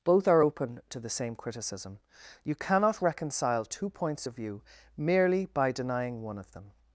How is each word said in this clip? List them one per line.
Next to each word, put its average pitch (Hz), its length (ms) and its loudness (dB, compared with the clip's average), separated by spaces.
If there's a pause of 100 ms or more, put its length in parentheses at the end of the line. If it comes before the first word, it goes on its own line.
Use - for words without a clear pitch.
Both 185 240 4
are 170 140 8
open 143 420 2 (100)
to 127 100 -10
the 117 80 -10
same 117 260 -6
criticism; 101 640 -10 (460)
you 151 100 -2
cannot 202 480 2
reconcile 135 640 0
two - 260 -6
points 151 380 -6
of 123 100 -10
view 107 260 -8 (360)
merely 185 480 2
by 135 260 0
denying 123 500 -4
one 107 160 -8
of 95 140 -14
them.'' 98 200 -18 (220)